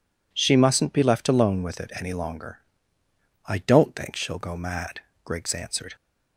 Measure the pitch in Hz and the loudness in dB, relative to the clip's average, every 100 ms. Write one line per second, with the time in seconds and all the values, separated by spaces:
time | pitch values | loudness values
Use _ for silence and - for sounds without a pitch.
0 | _ _ _ - - 131 131 127 147 143 | _ _ _ -4 4 6 6 2 0 0
1 | 131 113 - 127 107 92 90 - - - | 2 2 2 2 2 0 -4 -8 -12 -10
2 | 92 90 82 82 73 - _ _ _ _ | -8 -6 -6 -8 -14 -18 _ _ _ _
3 | _ _ _ _ - 95 - 131 - - | _ _ _ _ -6 -4 6 6 6 -2
4 | - - - 82 90 87 90 87 85 - | -10 -8 -8 -8 -8 -8 -6 -6 -8 -12
5 | _ _ - 82 - 85 - - - - | _ _ -8 -8 -6 -8 -6 -8 -10 -20
6 | _ _ _ | _ _ _